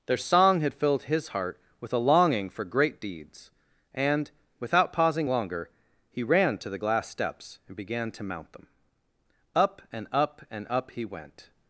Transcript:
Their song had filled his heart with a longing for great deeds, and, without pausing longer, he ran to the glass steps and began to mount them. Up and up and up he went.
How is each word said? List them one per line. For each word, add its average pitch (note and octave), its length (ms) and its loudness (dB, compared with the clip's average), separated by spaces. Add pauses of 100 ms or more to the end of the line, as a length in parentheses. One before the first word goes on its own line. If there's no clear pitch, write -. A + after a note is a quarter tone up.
Their B2+ 100 2
song F3+ 440 4
had D3 120 0
filled C#3+ 300 0
his D#3 260 -2
heart F#2 300 -4 (200)
with - 140 -6
a B2 60 2
longing C3 500 4
for G#2 160 -8
great B2 340 0
deeds, E2 520 -12 (420)
and, C#3+ 380 -2 (280)
without F3 340 2
pausing D#3+ 360 2
longer, F#2 440 -2 (380)
he B2 140 -6
ran C#3 360 2
to G2+ 120 -10
the F#2+ 80 -6
glass G#2+ 320 -2
steps - 600 -8
and F#2 80 -14
began A2 360 -6
to - 120 -12
mount F2+ 280 -8
them. - 160 -20 (880)
Up F#3+ 280 2 (100)
and G2+ 200 -10
up D3 380 0
and G#2+ 200 -8
up B2+ 220 -2
he A#2 140 -8
went. E2 440 -16 (200)